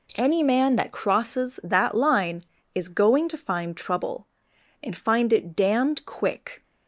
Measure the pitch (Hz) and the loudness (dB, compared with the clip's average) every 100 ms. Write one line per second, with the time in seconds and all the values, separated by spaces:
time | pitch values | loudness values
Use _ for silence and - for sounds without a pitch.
0 | _ - 254 330 285 254 269 233 - - | _ -2 0 2 2 2 2 2 -2 -4
1 | 208 202 233 254 254 - 175 180 233 226 | 2 2 0 -4 -4 -6 0 0 2 0
2 | 294 233 175 170 - _ _ 185 180 175 | 2 2 0 -6 -14 _ _ -6 -4 2
3 | 208 277 330 320 - 175 170 170 - 180 | 4 4 0 -6 -4 -4 -4 -8 -4 -2
4 | - - _ _ _ _ _ _ 254 175 | -2 -6 _ _ _ _ _ _ -10 -6
5 | - 226 233 220 208 165 196 220 269 294 | 0 2 4 2 0 0 2 2 0 -2
6 | - - 190 - - - _ _ | -8 -2 -2 -2 -16 -20 _ _